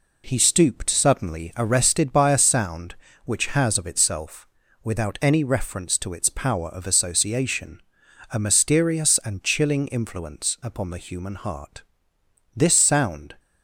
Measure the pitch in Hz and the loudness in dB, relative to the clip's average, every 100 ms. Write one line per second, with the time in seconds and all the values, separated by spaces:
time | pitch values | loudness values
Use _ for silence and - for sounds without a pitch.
0 | _ _ - 127 - - 156 - - - | _ _ -4 2 2 6 4 4 -4 2
1 | 143 131 92 80 85 - 110 127 - - | 4 2 -2 -8 -10 -4 0 2 4 2
2 | 143 151 143 139 - 131 95 82 87 - | 2 4 4 4 4 2 -2 -6 -12 -16
3 | - _ - 107 - 143 123 101 87 - | -20 _ -8 -4 -2 2 2 0 -2 0
4 | - 80 78 - _ _ _ _ 110 107 | 0 0 -8 -16 _ _ _ _ -4 -2
5 | 107 - 143 156 131 110 - 98 90 - | -2 0 2 2 2 -2 -2 -8 -4 -4
6 | 98 85 - - 135 101 85 92 92 - | -4 -4 -4 -2 -2 -2 -4 -8 0 0
7 | 90 85 104 120 135 - 80 82 _ _ | 0 -2 -2 -2 -2 -6 -8 -18 _ _
8 | _ - - 110 104 - - 156 165 160 | _ -20 -8 -4 2 2 4 2 2 0
9 | 156 - 117 95 - - 147 143 143 123 | 0 0 -2 -6 -4 0 2 0 -2 -4
10 | 110 95 80 76 - - 117 - 90 85 | -4 -6 -10 -6 -6 -4 -8 -6 -6 -6
11 | - 90 92 98 107 73 71 - _ _ | -10 -10 -8 -8 -8 -8 -12 -20 _ _
12 | _ _ _ _ _ 107 165 - - 147 | _ _ _ _ _ 0 4 4 4 4
13 | 117 76 73 - _ _ | 0 -4 -14 -20 _ _